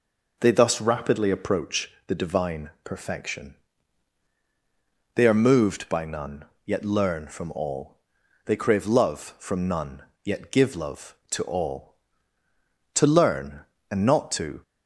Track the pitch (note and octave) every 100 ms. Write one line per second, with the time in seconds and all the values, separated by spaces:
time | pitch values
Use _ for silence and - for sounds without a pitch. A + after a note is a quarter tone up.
0 | _ _ _ _ A#2+ A#2 A#2 - A2 G2
1 | - A2 G2+ F#2+ - F#2+ C#2+ - - _
2 | _ F#2 F2+ F#2 F2+ D#2 D2 _ - F#2+
3 | - D#2+ - - C#2+ - _ _ _ _
4 | _ _ _ _ _ _ _ _ _ _
5 | _ - A#2+ G#2+ A#2+ C3+ G#2 - - E2
6 | D#2+ D#2 C#2+ D2 - _ - G2+ G#2 G#2
7 | G2 D#2+ D2+ - E2+ C2+ D2+ C2+ C#2+ _
8 | _ _ _ _ - G#2+ - G#2 F#2+ B2
9 | F#2+ D2 - - - F#2 F2+ E2+ C#2+ C2+
10 | - _ - G2 - B2+ C3 E2+ D2 C2+
11 | - _ _ - - F2+ D#2 C2+ - _
12 | _ _ _ _ _ _ _ _ _ -
13 | D3 E3 D3 C#2 C#2 C#2+ - _ _ G2
14 | G#2+ D3 - - D#2+ C2+ _ _